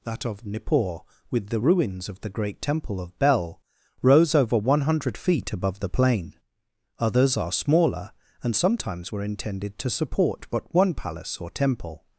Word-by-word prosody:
That 115 0 -6
of 110 -1 -6
Nippur, 105 - -1 0.3
with 110 -5 -2
the 115 -1 -1
ruins 115 - +2
of 100 -2 -11
the 105 - -6
great 105 0 -5
temple 145 -10 -3
of 90 0 -11
Bel, 125 -13 +2 0.4
rose 150 +5 +7
over 125 -6 +4
one 135 +8 +3
hundred 155 +1 0
feet 160 - 0
above 95 +2 -3
the 100 - -2
plain. 120 -7 +1 0.6
Others 125 +4 +3
are 85 - -2
smaller, 145 - +2 0.3
and 120 -3 -1
sometimes 110 - 0
were 100 -1 -5
intended 105 -1 -6
to 130 - -2
support 100 - -1
but - - -4
one 185 -2 +5
palace 80 -2 -7
or 85 - -7
temple. 115 - -3
110 Hz, 165 wpm, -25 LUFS, 95-140 Hz, 0.6 s, rose